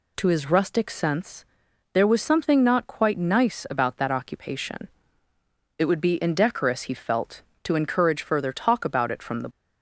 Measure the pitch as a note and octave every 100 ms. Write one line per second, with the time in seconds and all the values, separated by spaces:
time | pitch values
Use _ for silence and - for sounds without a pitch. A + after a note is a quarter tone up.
0 | _ - F#3 E3 C#3 F3+ G3 A#3 A3 -
1 | D#3+ D3 - - _ _ _ _ _ F#3
2 | G#3 A3+ - D#4+ - C#4 B3 B3 - -
3 | A3 G#3 F3 G#3 B3 - - C#3 B2+ -
4 | C3+ C3 - - - C3+ - - - _
5 | _ _ _ _ _ _ _ - D#3+ E3
6 | F3 F3 E3+ D#3+ A3+ - C3+ A#2+ - B2+
7 | - A#2 - - _ _ - D#3+ D#3 -
8 | E3+ D3+ - D3+ C3+ - - A#3+ D#3+ C3
9 | A#2+ - - A#2 B2 _ _ _